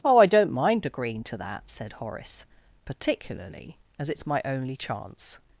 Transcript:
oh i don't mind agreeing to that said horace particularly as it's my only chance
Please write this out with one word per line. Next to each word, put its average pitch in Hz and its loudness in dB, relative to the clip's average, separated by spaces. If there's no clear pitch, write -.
oh 262 8
i 220 12
don't 202 6
mind 180 0
agreeing 117 -6
to - -8
that 92 -10
said - -10
horace - -4
particularly - -6
as 147 -2
it's - -4
my 147 0
only 131 -4
chance - -6